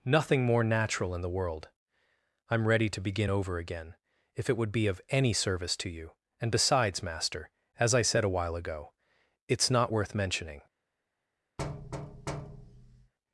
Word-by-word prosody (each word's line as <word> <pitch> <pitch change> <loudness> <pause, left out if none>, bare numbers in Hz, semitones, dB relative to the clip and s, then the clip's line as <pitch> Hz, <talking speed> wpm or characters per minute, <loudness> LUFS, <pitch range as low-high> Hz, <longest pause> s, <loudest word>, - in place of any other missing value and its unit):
Nothing 150 -1 +4
more 120 -1 +4
natural 110 -4 0
in 85 - -6
the 90 - -4
world! 90 -4 -5 0.8
I'm 115 -1 +1
ready 115 -1 +4
to 100 +1 -6
begin 100 +1 -1
over 95 -3 -1
again, 85 0 -10 0.4
if - - -6
it - - +3
would 115 -3 -2
be 110 0 +1
of 95 -2 -2
any 135 -4 +3
service 90 -2 0
to 100 - -6
you. 80 -2 -12 0.3
And - - -2
besides, - - +4
master, - - -4 0.3
as 120 +1 +5
I 125 -3 +5
said 115 +1 +4
a 100 - +2
while 85 -2 -2
ago, 80 -3 -9 0.6
it's - - +4
not 120 -2 +3
worth 110 -2 -2
mentioning." 85 -7 -3
100 Hz, 155 wpm, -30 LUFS, 90-115 Hz, 0.8 s, as